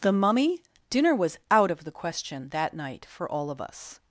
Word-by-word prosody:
THE 195 - +4
MUMMY 250 - +3 0.3
Dinner 310 +6 +5
was 170 - 0
out 210 -2 +7
of 165 -2 -4
the 155 - -10
question 145 -5 -7
that 155 +1 -2
night 135 -5 -10
for - - -9
all 145 0 -3
of 140 - -9
us. - - -12
170 Hz, 205 wpm, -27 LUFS, 150-215 Hz, 0.3 s, out